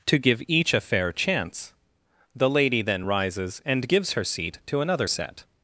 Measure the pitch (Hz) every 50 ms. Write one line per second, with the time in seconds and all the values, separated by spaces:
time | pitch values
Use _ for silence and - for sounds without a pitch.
0 | _ - - 143 123 131 120 117 - - 160 165 165 - - 107 - - 117 95
1 | 92 87 - - - 190 190 135 87 82 - - - - _ _ _ _ _ _
2 | _ _ _ _ _ _ _ 123 135 131 139 147 143 131 123 117 104 104 101 92
3 | 92 95 101 98 95 95 92 98 92 92 - - _ 143 131 131 120 117 175 202
4 | 190 - - 117 95 - - - 82 85 - - _ - - 143 147 175 185 -
5 | 107 87 - - 78 - - - - _ _ _